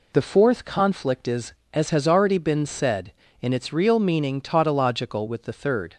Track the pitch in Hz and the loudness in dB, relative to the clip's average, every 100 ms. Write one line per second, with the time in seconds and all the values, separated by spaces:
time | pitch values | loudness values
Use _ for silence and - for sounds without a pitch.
0 | _ 147 - 196 226 247 - - 196 185 | _ -2 2 4 4 2 -4 0 0 0
1 | 139 131 - 120 117 _ _ 151 156 156 | -4 -2 -2 -4 -6 _ _ -4 0 0
2 | 143 180 202 190 160 151 147 - 139 101 | 2 2 4 0 0 -2 -4 -2 -2 -2
3 | 90 _ _ _ 123 127 - 151 208 226 | -6 _ _ _ -2 -2 -2 0 2 2
4 | 196 160 143 135 - 165 156 143 127 120 | 2 0 -2 -6 0 2 2 2 0 0
5 | 123 107 110 117 - - 143 120 85 | -6 -6 -6 -8 -10 -8 -4 -4 -4